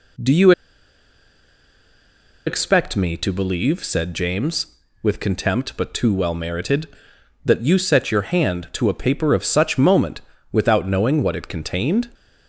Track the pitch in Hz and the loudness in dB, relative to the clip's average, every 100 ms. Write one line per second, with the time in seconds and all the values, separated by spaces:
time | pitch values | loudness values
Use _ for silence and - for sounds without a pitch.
0 | _ - 120 160 190 180 _ _ _ _ | _ -4 0 4 6 4 _ _ _ _
1 | _ _ _ _ _ _ _ _ _ _ | _ _ _ _ _ _ _ _ _ _
2 | _ _ _ _ 156 - - 185 - 107 | _ _ _ _ -8 -6 2 0 2 -2
3 | 90 82 - 92 95 90 117 175 - 87 | -2 -2 -4 -2 -2 0 -2 -2 -4 -4
4 | 85 85 87 92 143 - - _ _ _ | -4 -4 -4 -2 -4 -4 -10 _ _ _
5 | 110 - 104 92 104 101 - - 90 - | -2 -2 -2 -2 0 -2 -4 -6 -6 0
6 | 117 95 87 85 82 85 - 143 160 - | 0 2 0 -2 -4 -6 -2 -4 -4 -20
7 | _ _ _ _ - 107 120 180 - 135 | _ _ _ _ 0 2 4 2 4 0
8 | - 107 98 175 123 87 87 - 113 92 | 2 -2 0 0 0 -2 -8 -2 -2 0
9 | 127 139 156 101 - 147 151 - 147 190 | -2 0 0 0 2 0 0 2 4 4
10 | 85 - - _ _ 110 101 107 90 95 | 0 -6 -20 _ _ 0 2 2 2 0
11 | 113 151 95 87 - 82 76 92 120 214 | 2 0 0 -4 -6 -8 -6 -4 0 -2
12 | 240 - _ _ | -2 -12 _ _